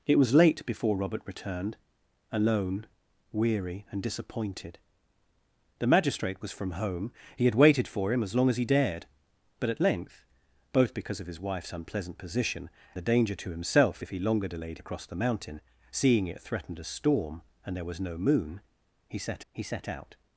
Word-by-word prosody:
It 145 - +6
was 130 -3 +5
late 160 +1 +8
before 110 -3 0
Robert 95 0 -3
returned 95 +3 -6 0.5
alone, 105 -2 +1 0.4
weary, 105 -4 -1
and 100 - -4
disappointed. 95 -5 -6 1.0
The - - -1
magistrate 95 0 +3
was - - -7
from 95 -2 -5
home; 95 +3 -4 0.3
he 125 - +2
had 125 - +5
waited 140 +1 +8
for 100 -2 -2
him 120 -1 +2
as 100 - -7
long 125 +1 +5
as 125 - +1
he 125 - +1
dared; 130 -10 +2 0.5
but - - 0
at - - -3
length, - - 0 0.5
both 130 -3 +4
because - - -5
of - - -9
his 85 -2 -9
wife's 95 -2 -5
unpleasant 90 +1 -7
position, 110 +6 -3 0.3
the 90 +6 -2
danger 115 -5 +3
to 90 - -7
himself 85 +1 +3
if - - -8
he 95 - -6
longer 105 0 +1
delayed 80 -1 -8
across 90 - -9
the - - -13
mountain, 105 -11 -2 0.3
seeing 120 -8 +4
it 85 - -9
threatened 85 -2 -6
a - - -12
storm, 85 - 0 0.2
and 95 - -6
there 90 - -5
was 85 +1 -7
no 85 -3 -5
moon, 95 - +1 0.4
he - - -7
set - - -6
he - - -7
set - - -6
out. - - -9
100 Hz, 180 wpm, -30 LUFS, 90-120 Hz, 1.0 s, late